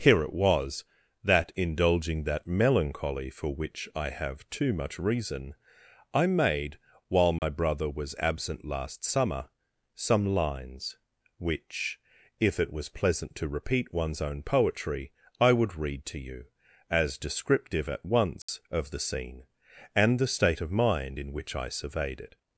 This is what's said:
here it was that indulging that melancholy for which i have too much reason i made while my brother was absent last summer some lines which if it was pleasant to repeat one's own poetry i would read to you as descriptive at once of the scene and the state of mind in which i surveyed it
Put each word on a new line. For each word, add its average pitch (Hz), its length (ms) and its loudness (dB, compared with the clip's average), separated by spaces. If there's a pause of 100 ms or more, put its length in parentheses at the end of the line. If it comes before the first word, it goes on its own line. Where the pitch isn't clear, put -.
here 104 220 8
it 64 100 -4
was 80 500 2 (400)
that 90 320 4
indulging 85 680 2
that 76 240 -4
melancholy 80 800 0
for 71 240 -6
which 76 420 -6
i 76 140 -2
have 67 400 -8
too 135 240 -2
much 73 240 -4
reason 82 560 -4 (580)
i 147 140 2
made 78 540 0 (280)
while 87 260 6
my 80 160 0
brother 76 380 0
was 73 300 -6
absent 82 480 -2
last 69 380 -6
summer 85 460 -2 (440)
some 101 400 2
lines 67 640 -4 (400)
which - 640 -4 (400)
if 107 200 2
it 80 140 0
was 76 160 -6
pleasant - 460 -2
to 73 200 -6
repeat 127 380 -2
one's 80 280 -2
own 73 200 -4
poetry 80 680 0 (280)
i 123 140 8
would 113 220 2
read 73 320 -4
to - 120 -8
you 64 260 -10 (440)
as 78 300 2
descriptive - 680 -2
at - 160 -6
once 104 560 -2 (120)
of 76 180 -2
the 69 100 -8
scene 64 440 -6 (500)
and 110 240 4
the 131 80 2
state 87 360 2
of 80 100 -4
mind 80 480 0
in 69 160 -8
which 71 240 -8
i 65 100 -4
surveyed 71 540 -6
it - 160 -16 (200)